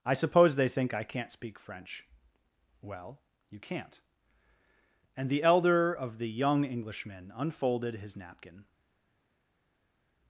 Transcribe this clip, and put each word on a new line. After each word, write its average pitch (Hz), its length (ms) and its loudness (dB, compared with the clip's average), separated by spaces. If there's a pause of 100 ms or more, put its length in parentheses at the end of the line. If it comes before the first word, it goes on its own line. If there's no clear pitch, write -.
I 131 80 2
suppose 165 420 6
they 135 120 4
think 127 260 -2
I 110 100 -4
can't 117 280 -8
speak - 280 -12
French." - 480 -14 (760)
"Well, 101 400 -12 (280)
you 208 100 -16
can't." - 420 -10 (1120)
And 135 140 -4
the 143 140 0
elder 170 500 6
of 120 240 -8
the 113 120 -4
young 139 360 2
Englishmen 107 680 -10
unfolded 120 600 -2
his 101 200 -12
napkin. 90 500 -16 (1600)